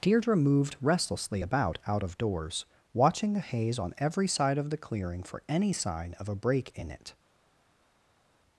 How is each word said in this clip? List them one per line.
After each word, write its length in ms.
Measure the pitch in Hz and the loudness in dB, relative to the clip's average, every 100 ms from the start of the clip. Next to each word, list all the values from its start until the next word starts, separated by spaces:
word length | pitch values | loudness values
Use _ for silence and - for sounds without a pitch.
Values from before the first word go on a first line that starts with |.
Deirdre 340 | 180 226 226 | 6 4 4
moved 420 | 202 143 143 143 - | 4 6 6 2 0
restlessly 600 | 135 175 - 95 - 101 | 2 2 0 -4 -2 -4
about 360 | 90 135 98 78 - | 0 2 0 -2 -2
out 180 | 104 | -2
of 140 | 92 - | -2 -2
doors, 480 | 113 87 80 - - _ _ | -2 -2 -4 -8 -10 _ _
watching 400 | 110 143 - 214 | 4 4 4 -2
the 80 | 202 | -2
haze 360 | - 120 113 117 | -4 -2 -2 -2
on 160 | 87 - | -6 -2
every 320 | 147 175 190 | -2 0 -2
side 280 | - 139 143 | 0 2 0
of 120 | 147 | -2
the 80 | 151 | -6
clearing 460 | - 107 90 87 | -4 -4 -4 -6
for 200 | 92 - - | -10 -12 -4
any 240 | 156 208 | 0 0
sign 420 | - 98 82 85 82 | -2 -4 -4 -8 -8
of 80 | 101 | -8
a 80 | 98 | -2
break 360 | 120 135 127 - | 0 0 -2 -12
in 140 | 78 | -12
it. 220 | 67 - - _ _ _ _ _ _ _ _ _ _ _ _ _ | -12 -16 -20 _ _ _ _ _ _ _ _ _ _ _ _ _